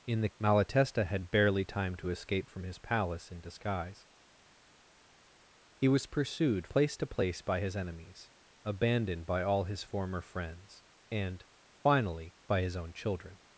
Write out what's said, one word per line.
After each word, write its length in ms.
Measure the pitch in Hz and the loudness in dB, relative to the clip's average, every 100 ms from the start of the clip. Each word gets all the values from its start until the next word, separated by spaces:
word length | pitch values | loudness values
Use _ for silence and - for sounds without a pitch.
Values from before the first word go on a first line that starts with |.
| - | -2
In 140 | 113 | 0
the 80 | 107 - | 0 2
Malatesta 640 | 107 104 98 135 135 - | 4 6 6 2 2 2
had 260 | 92 95 92 | 0 -2 2
barely 340 | 107 104 98 | 4 6 4
time 300 | 95 101 95 | 0 -2 -4
to 160 | 90 90 | -4 -4
escape 380 | 87 - 95 - | -4 -2 -2 -2
from 120 | 95 | -10
his 140 | 92 87 | -8 -10
palace 540 | - 113 92 85 - | -2 0 0 -4 -10
in 100 | 87 | -14
disguise. 680 | 90 - 104 92 85 95 - _ - - - _ _ - _ _ - _ - - - _ _ - | -14 -8 -4 -4 -6 -12 -20 _ -20 -20 -20 _ _ -20 _ _ -20 _ -20 -20 -20 _ _ 0
He 120 | 135 | 4
was 180 | 135 - | 4 0
pursued 600 | - 139 - 156 98 - | -4 -4 0 2 2 0
place 300 | 139 147 - | 0 0 -2
to 80 | |
place 380 | 147 - 95 87 | -6 0 -2 -2
by 160 | - 92 | -2 -2
his 160 | 98 | -2
enemies, 560 | 98 90 82 87 - - - - - | -4 -6 -8 -14 -20 -20 -20 -20 -10
abandoned 600 | 107 101 117 120 104 85 82 | -8 0 2 2 0 -4 -2
by 160 | 90 | 0
all 220 | 92 101 | 2 2
his 180 | 90 101 | 0 -6
former 380 | - 101 92 90 | -6 -4 -2 -4
friends, 600 | - 92 82 85 95 - - _ _ | -6 -6 -6 -10 -18 -20 -20 _ _
and, 340 | 107 95 90 - - _ | -4 -4 -6 -14 -20 _
finally, 680 | _ 143 139 104 80 82 _ - | _ 4 4 2 -4 -10 _ 0
by 140 | 98 | 2
his 140 | 92 | 2
own 180 | 87 85 | -4 -8
children. 500 | - 110 92 92 92 - | -4 -2 -2 -6 -20 -20